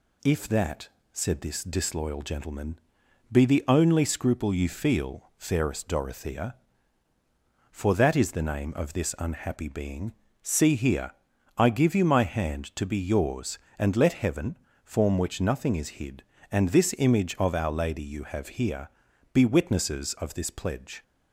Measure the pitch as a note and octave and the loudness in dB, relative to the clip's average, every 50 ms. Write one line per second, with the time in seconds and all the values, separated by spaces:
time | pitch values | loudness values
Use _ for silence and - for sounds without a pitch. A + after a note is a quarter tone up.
0 | _ _ _ _ - C#3 D3+ - - - A2 A2 F#2+ D2+ - - - _ _ _ | _ _ _ _ 0 0 2 2 0 0 0 0 0 0 -4 -12 -16 _ _ _
1 | _ _ _ - - - E2 C#2 - D#2 D2+ - - F#2+ E2 F#2+ E2 - - D#2+ | _ _ _ -6 -2 -2 -2 -2 -4 -8 -8 -8 -10 -4 -4 -4 -4 -2 -4 -4
2 | D#2 D#2 D2 C#2+ D2 - E2+ D2 D2 E2 D2 C#2+ D2 D#2 D#2+ _ _ _ _ _ | -4 -4 -6 -8 -6 -6 -8 -6 -6 -8 -10 -8 -8 -8 -10 _ _ _ _ _
3 | _ _ _ _ _ _ G#2+ B2 B2+ B2 C#3 C#3+ - - B2+ D3+ E3 E3 E3 D#3+ | _ _ _ _ _ _ 6 6 6 6 4 2 4 4 6 6 6 6 4 4
4 | D3 - - - - B2+ A#2+ B2 - G#2 F#2+ F2+ F#2 E2+ - - - D3+ B2+ D#2 | 2 0 -2 0 2 2 2 2 0 0 2 2 0 0 -2 -2 0 0 0 0
5 | C2+ C2 C#2 D#2 _ _ _ _ - - F#2+ E2 D#2 D2 C#2 - - - E2+ D2+ | -2 -6 -10 -14 _ _ _ _ -6 -2 0 0 0 -2 -4 -8 -6 -4 -4 -4
6 | C2+ C2 B1+ - - C#2 C2+ C#2 E2 B2 - _ _ _ _ _ _ _ _ _ | -4 -4 -10 -10 -10 -10 -8 -8 -8 -10 -10 _ _ _ _ _ _ _ _ _
7 | _ _ _ _ _ _ _ _ _ _ _ _ _ _ _ - - G#2 F#2+ F#2 | _ _ _ _ _ _ _ _ _ _ _ _ _ _ _ -2 0 2 4 6
8 | B2 D3 D#3+ D3+ G#2+ - - F2+ D#2+ D#2 D2 C#2+ C#2+ D2+ - - E2 D2+ - F2+ | 4 4 4 2 0 0 0 -2 -2 -2 -2 -4 -6 -8 -6 -8 -8 -6 -4 -6
9 | D#2+ - - - E2 E2+ D#2 - - - E2 - E2 D2 - D2+ C#2+ C#2+ C#2+ C#2+ | -6 -6 -6 -4 -6 -6 -6 -6 -8 -10 -8 -8 -10 -10 -8 -10 -10 -10 -8 -8
10 | F2+ A#2 - _ _ _ _ _ _ - - - D#3 D#3 D#3 A2 A#2 C3 F#2 C2+ | -10 -10 -10 _ _ _ _ _ _ -4 0 4 4 4 4 4 2 2 2 2
11 | C2 - _ _ _ _ _ _ _ _ _ - A#2 A#2+ A2 B2+ D#3 E3+ - G3 | -2 -8 _ _ _ _ _ _ _ _ _ 2 2 4 4 4 2 2 2 2
12 | F#3 E3 C#3+ B2+ A2+ E2+ - A#2 F#2 D#2 C#2+ C#2 C#2+ - _ - G#2 F#2 A2 G2+ | 2 4 4 4 2 2 -2 -4 -4 -2 -4 -6 -10 -12 _ -6 -4 -2 -2 -4
13 | F2+ F2+ A2 G#2+ E2 C2+ C2 C2 - - - - _ _ _ - G#2 G2+ F#2 A2+ | 0 2 2 2 2 0 -4 -8 -10 -12 -12 -12 _ _ _ 0 0 2 4 4
14 | C#3+ E3+ - - - F#2 D2 D2+ D2+ A#2 E3+ _ _ _ _ _ _ _ - A2+ | 4 4 2 0 -4 -4 -2 -4 -6 -8 -8 _ _ _ _ _ _ _ 0 2
15 | G#2+ G#2 G2 F#2 F#2 F2+ - - F#2+ G2 B2+ - - D3 G2+ D#2+ D2 - - - | 2 2 2 2 0 -2 -2 0 0 0 0 0 0 -2 -2 -2 -4 -8 -10 -10
16 | D2+ C#2 C2+ C2+ _ _ _ _ - _ - G2+ G2 F2 F2 F3 F3+ F3+ - - | -12 -12 -12 -16 _ _ _ _ -12 _ 0 2 2 4 4 4 4 4 -2 0
17 | C#3 B2+ A#2+ G#2+ F#2+ F2+ - - G2 F#2 E2+ E2 D#2+ D#2 D2+ D#2+ E2 E2 D#2 D#2 | 2 2 4 2 0 -2 -2 0 0 0 0 0 -2 -2 -2 -2 -2 -2 -4 -6
18 | D2+ C#2+ D2 D2 C#2+ - - D2+ C#2+ - - - B2 G2+ C#2+ C2+ C#2 - _ _ | -8 -10 -10 -10 -10 -8 -10 -10 -10 -10 -6 -4 -4 -4 -4 -6 -12 -16 _ _
19 | _ _ _ _ _ _ _ C3+ B2+ A2 A#2 E3+ F3 - G#2+ F2 - - D2+ C#2 | _ _ _ _ _ _ _ 4 4 6 4 2 2 2 0 0 0 -2 -6 -6
20 | C#2+ - - - - D2+ - - E2 - _ - - F#2 C#2 B1 C2 - - - | -6 -8 -8 -8 -8 -8 -8 -8 -8 -8 _ -8 -8 -6 -8 -8 -12 -16 -18 -18
21 | _ _ _ _ _ _ | _ _ _ _ _ _